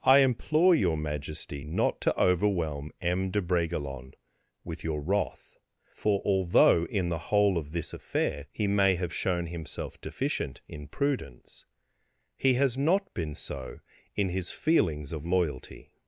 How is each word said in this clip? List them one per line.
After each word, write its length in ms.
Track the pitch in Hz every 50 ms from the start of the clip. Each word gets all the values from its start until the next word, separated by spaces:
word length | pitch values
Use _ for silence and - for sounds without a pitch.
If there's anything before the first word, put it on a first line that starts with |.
| -
"I 160 | 135 135 139
implore 540 | 135 131 123 - - - 156 156 175 185 175
your 240 | 143 98 85 80
majesty 640 | 78 76 76 76 73 73 - 78 - - - 78 71
not 380 | 71 76 82 98 117 131 - _
to 160 | - 156 -
overwhelm 720 | - 107 90 92 85 101 104 98 87 82 78 73 71 73 71 - _
M. 300 | - 87 90 92 95 95
de 100 | 95 104
Bragelonne 720 | 90 85 90 87 85 80 85 78 71 69 67 65 64 - - _ _ _ _ _ _ _ _ _ _
with 200 | 90 82 - -
your 180 | 80 76 76
wrath, 560 | 71 82 98 104 78 - - - - - _ _ _ _ _ _ _ _ _
for 280 | - - 107 101 98 -
although 640 | 104 98 95 92 85 90 123 151 143 98 85 82
in 240 | - - 101 90 87
the 100 | 85 80
whole 380 | - - 107 104 104 101 95
of 160 | 85 76 73 78
this 200 | 85 - - -
affair 540 | 82 - - - 147 160 120 73 73 71 _
he 160 | _ - 107
may 280 | 98 101 101 98 98 92
have 180 | 87 92 85 -
shown 340 | - - 98 90 87 87
himself 520 | 80 85 85 78 - - - 78 69 - -
deficient 600 | - 78 - - 131 147 - - 80 69 69 - _ -
in 180 | 78 73 73
prudence, 760 | - - - 139 147 143 - - 67 62 - _ - - - - _ _ _ _ _ _ _ _ _ _ _ _ _ _
he 160 | _ - 135 123
has 240 | 123 139 131 117
not 360 | 127 139 151 185 196 - _ _
been 220 | - 80 78 73
so 440 | - - - 78 69 64 62 64 69 _ _ _ _ _ _ _
in 140 | - 98 90
his 220 | 87 95 90 -
feelings 600 | - - - 160 170 156 110 82 76 73 73 69
of 140 | 78 76 73
loyalty." 680 | 85 92 92 87 76 67 62 - - 65 57 - _ _ _ _